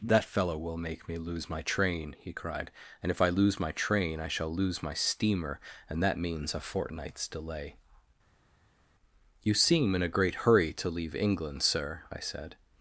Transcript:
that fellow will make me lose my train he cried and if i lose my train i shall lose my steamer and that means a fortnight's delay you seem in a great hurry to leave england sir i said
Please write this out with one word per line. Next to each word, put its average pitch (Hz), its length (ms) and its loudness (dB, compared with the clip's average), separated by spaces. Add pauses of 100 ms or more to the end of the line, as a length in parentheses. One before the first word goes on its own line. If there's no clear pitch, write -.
that 110 220 4
fellow 90 320 0
will 82 200 -4
make 82 300 -6
me 82 120 -6
lose 82 280 -6
my 78 140 -4
train 85 580 -2
he 87 140 -10
cried 76 380 -8 (320)
and 90 80 0
if - 100 0
i 90 80 6
lose 98 300 4
my 82 120 0
train 85 480 0
i 78 100 -6
shall 80 220 -2
lose 90 300 0
my 76 140 -6
steamer 87 640 0 (280)
and 80 140 -2
that 92 160 2
means 82 380 -4
a - 40 -4
fortnight's 73 680 -6
delay 78 480 -8 (1700)
you 107 120 4
seem 135 400 4
in 90 80 2
a 85 120 -2
great 95 300 2
hurry 101 300 8
to - 160 -2
leave 82 240 -4
england 82 480 0
sir 78 400 -2 (100)
i - 60 -8
said 76 380 -10 (240)